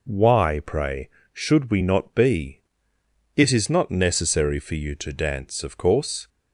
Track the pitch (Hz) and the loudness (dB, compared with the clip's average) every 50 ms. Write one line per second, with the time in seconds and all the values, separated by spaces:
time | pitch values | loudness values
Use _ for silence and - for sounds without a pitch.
0 | _ - 107 98 107 113 123 113 90 78 76 76 - - - 78 73 69 67 67 | _ -6 0 4 4 6 6 4 4 2 0 -4 -6 -6 -4 -4 -4 -4 -6 -8
1 | 71 _ _ _ _ _ _ - - - 151 156 135 117 107 98 92 90 95 98 | -10 _ _ _ _ _ _ -10 0 2 2 2 2 2 0 0 2 2 2 0
2 | - _ _ 113 117 135 110 82 73 69 - _ _ _ _ _ _ _ _ _ | 0 _ _ 2 2 2 2 -2 -4 -8 -12 _ _ _ _ _ _ _ _ _
3 | _ _ _ _ _ _ _ - 135 110 127 113 98 - - - 87 - - 92 | _ _ _ _ _ _ _ 2 2 4 2 0 0 0 -2 -2 -2 -2 0 0
4 | 92 87 82 - 85 - - 85 76 73 73 71 - - 85 78 73 73 71 - | 0 0 0 -2 -4 -2 0 0 0 0 -2 -4 -6 -6 -8 -6 -6 -6 -8 -8
5 | - 80 69 67 78 76 69 65 67 _ - - - 69 - - - 87 101 135 | -8 -10 -6 -4 -4 -4 -4 -6 -10 _ -12 -10 -10 -12 -12 -2 2 2 2 2
6 | 151 - - - - _ _ _ _ _ | 0 -4 -10 -12 -14 _ _ _ _ _